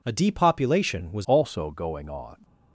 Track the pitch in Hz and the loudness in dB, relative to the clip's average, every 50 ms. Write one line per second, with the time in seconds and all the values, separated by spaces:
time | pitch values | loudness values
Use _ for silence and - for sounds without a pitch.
0 | _ 120 110 143 180 208 202 - 180 170 160 - 135 120 151 196 202 - - 87 | _ -6 0 2 0 0 2 4 4 4 4 4 2 2 2 2 0 -2 -4 -6
1 | 87 82 95 104 95 - 131 151 147 - - 92 78 76 73 - 87 82 80 71 | -8 -6 -6 -6 2 4 4 4 4 2 -4 -6 -6 -6 -6 -6 -6 -6 -6 -8
2 | 73 73 73 69 62 - 90 _ - _ _ _ _ _ | -10 -10 -10 -10 -12 -14 -18 _ -20 _ _ _ _ _